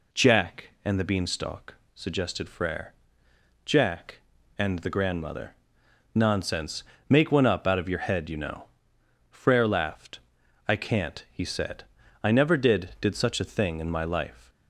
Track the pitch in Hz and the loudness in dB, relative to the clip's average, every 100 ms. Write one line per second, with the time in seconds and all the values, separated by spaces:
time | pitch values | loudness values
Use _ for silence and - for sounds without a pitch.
0 | _ - 123 110 85 - - _ - 98 | _ 4 6 6 2 -10 -20 _ -2 -2
1 | 92 95 87 - - 78 - - _ - | 0 0 -2 -4 -8 -10 -16 -20 _ -10
2 | 95 87 87 - 87 - 85 78 - _ | -6 -4 -6 -6 -10 -4 -4 -4 -10 _
3 | _ _ _ _ _ _ - 151 110 85 | _ _ _ _ _ _ 0 2 2 -4
4 | - - _ _ _ - 101 87 - 101 | -14 -20 _ _ _ -4 -2 -2 -4 -2
5 | 95 87 76 - 53 _ _ _ _ _ | -2 -2 -6 -10 -12 _ _ _ _ _
6 | _ 110 110 101 - 85 78 - - - | _ 2 2 2 -2 -6 -6 -12 -14 -20
7 | _ 143 160 147 127 90 92 92 87 87 | _ 4 6 4 4 2 0 0 -2 -4
8 | - 92 80 78 71 - - _ _ _ | -2 -4 -4 -8 -8 -10 -18 _ _ _
9 | _ _ _ - - 123 110 95 78 - | _ _ _ -2 2 4 4 0 -2 -8
10 | - - _ _ _ _ - 107 - 110 | -20 -20 _ _ _ _ -2 -2 0 0
11 | 78 - - - 92 - - - - _ | -2 -8 -16 -10 -8 -4 -6 -8 -18 _
12 | - _ 107 120 151 160 123 101 92 - | -20 _ 2 4 4 4 4 2 -2 -2
13 | 104 - 120 - 95 - 95 80 82 82 | -2 0 -4 -2 -4 -2 -2 -2 -4 -4
14 | 82 85 73 - - _ | -2 -4 -4 -12 -20 _